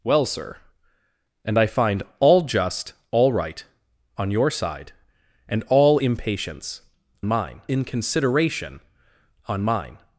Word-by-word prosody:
Well, - - +3
Sir. - - -7 0.9
And 110 +1 -1
I 110 -1 +6
find 105 -4 0 0.2
all 175 +6 +8
just, 145 -7 -2 0.2
all 125 +4 +5
right, 80 -8 -4 0.5
on 100 0 -3
your 105 - +2
side; - - -6 0.5
and 110 +1 -3
all 145 +2 +6
impatience, 120 -6 -4 0.4
mine 110 -1 -2
inconsideration 130 - -1 0.6
on 100 - -4
mine. 105 - -2
115 Hz, 110 wpm, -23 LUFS, 105-135 Hz, 0.9 s, all